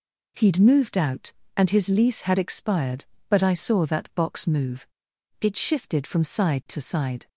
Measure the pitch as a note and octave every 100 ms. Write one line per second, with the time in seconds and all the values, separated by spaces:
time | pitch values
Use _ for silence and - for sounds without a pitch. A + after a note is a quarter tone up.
0 | _ _ _ - G#3 E3+ G#3+ C#4 B3 F#3+
1 | D3 C3 - _ - - F#3+ G#3 G3 G3
2 | A#3+ A3+ - F#3 F3+ - - F3+ C3 B2+
3 | - - _ G3 F#3+ F3+ - G#3+ D#3 D#3
4 | - - D#3+ - - D3+ C3 B2+ - _
5 | _ _ _ _ G#3+ - - D4+ _ D3+
6 | - E3+ D#3+ - F3+ C3+ - D#3 - D#3+
7 | C3+ B2 -